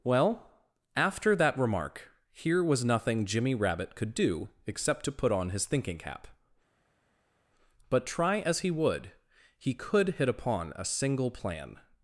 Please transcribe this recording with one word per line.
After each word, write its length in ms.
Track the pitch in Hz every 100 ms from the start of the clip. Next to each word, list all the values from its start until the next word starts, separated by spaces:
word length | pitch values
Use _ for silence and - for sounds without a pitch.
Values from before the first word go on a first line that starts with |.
Well, 460 | 123 127 175 233 - _ _ _ _
after 400 | - 175 - 220
that 220 | 196 151 131
remark 540 | 123 98 71 - - _ _
here 320 | - 160 175
was 220 | 170 135
nothing 400 | 120 113 - 113
Jimmy 280 | 98 110 127
Rabbit 420 | 127 101 85 92
could 180 | - 107
do 360 | 120 160 87 95 _
except 400 | - 101 - 143
to 60 | -
put 200 | 139 123
on 180 | 101 90
his 160 | 98
thinking 320 | - 143 98 82
cap. 300 | 76 - - - _ _ _ _ _ _ _ _ _ _ _ _ _ _ _
But 160 | 127 -
try 340 | - 170 208
as 200 | - 165
he 100 | 185
would, 420 | 160 147 76 80 - _ _ _ _
he 160 | 131
could 360 | 123 - 208 190 175
hit 120 | 131
upon 440 | 117 127 101 85
a 100 | -
single 460 | - - 135 135 127
plan. 500 | - 104 80 69 - _ _